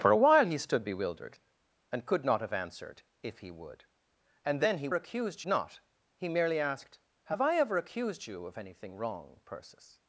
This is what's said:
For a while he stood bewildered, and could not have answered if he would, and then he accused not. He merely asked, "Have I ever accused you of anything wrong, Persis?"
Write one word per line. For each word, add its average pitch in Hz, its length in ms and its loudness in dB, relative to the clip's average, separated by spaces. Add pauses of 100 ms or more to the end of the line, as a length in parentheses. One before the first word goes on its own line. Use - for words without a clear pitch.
For 196 80 8
a 214 80 8
while 285 300 8
he 160 100 -2
stood 127 260 -2
bewildered, 92 540 -4 (540)
and 101 160 -6
could 156 180 0
not 113 160 4
have 104 160 -4
answered - 460 -8 (180)
if 113 180 -8
he 92 120 -12
would, 80 340 -16 (580)
and 147 160 -2
then 190 200 2
he 143 140 -6
accused 190 520 -4
not. 165 340 -2 (360)
He 175 140 -6
merely 165 280 2
asked, 143 400 -4 (260)
"Have 208 180 -2
I 311 140 2
ever 240 200 2
accused 208 500 -4
you 90 200 -8
of 90 100 -10
anything 95 400 -12
wrong, 92 480 -8
Persis?" - 540 -14 (100)